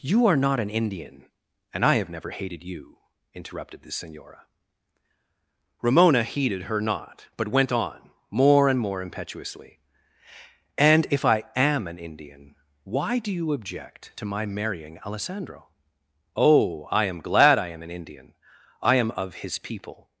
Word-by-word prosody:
"You 220 Hz, -, +3 dB
are 185 Hz, -9 st, +5 dB
not 135 Hz, -1 st, +1 dB
an 105 Hz, -2 st, -3 dB
Indian, 105 Hz, -7 st, -6 dB, 0.4 s
and -, -, 0 dB
I -, -, +5 dB
have -, -, -3 dB
never -, -, -9 dB
hated 90 Hz, -4 st, -8 dB
you," 90 Hz, 0 st, -12 dB, 0.4 s
interrupted -, -, -12 dB
the -, -, -18 dB
Senora. 80 Hz, -3 st, -7 dB, 1.3 s
Ramona 135 Hz, +1 st, +5 dB
heeded 115 Hz, -6 st, -3 dB
her 105 Hz, +2 st, -3 dB
not, 110 Hz, 0 st, -5 dB
but 115 Hz, 0 st, -4 dB
went 135 Hz, -1 st, +3 dB
on, 120 Hz, -2 st, -3 dB, 0.2 s
more 140 Hz, +5 st, +6 dB
and 130 Hz, -1 st, +2 dB
more 100 Hz, -5 st, -4 dB
impetuously. 90 Hz, -, -10 dB, 1.0 s
"And 155 Hz, +2 st, +6 dB
if 140 Hz, -1 st, 0 dB
I 110 Hz, -1 st, +3 dB
am 135 Hz, -5 st, +2 dB
an 85 Hz, +1 st, -11 dB
Indian, 75 Hz, -4 st, -15 dB, 0.3 s
why 145 Hz, -, -2 dB
do 215 Hz, -3 st, -6 dB
you 165 Hz, -5 st, -2 dB
object 115 Hz, -9 st, -10 dB
to -, -, -8 dB
my 105 Hz, +1 st, -4 dB
marrying 100 Hz, -6 st, -6 dB
Alessandro? 165 Hz, -, -7 dB, 0.7 s
Oh, 85 Hz, -, +4 dB
I 105 Hz, +6 st, +1 dB
am 90 Hz, -4 st, -6 dB
glad -, -, +6 dB
I -, -, -4 dB
am 85 Hz, -1 st, -12 dB
an 85 Hz, -, -12 dB
Indian! 85 Hz, -1 st, -13 dB, 0.5 s
I 130 Hz, -, +4 dB
am 120 Hz, -3 st, +1 dB
of 95 Hz, -4 st, -7 dB
his -, -, -2 dB
people. -, -, -12 dB
110 Hz, 155 wpm, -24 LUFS, 90-140 Hz, 1.3 s, more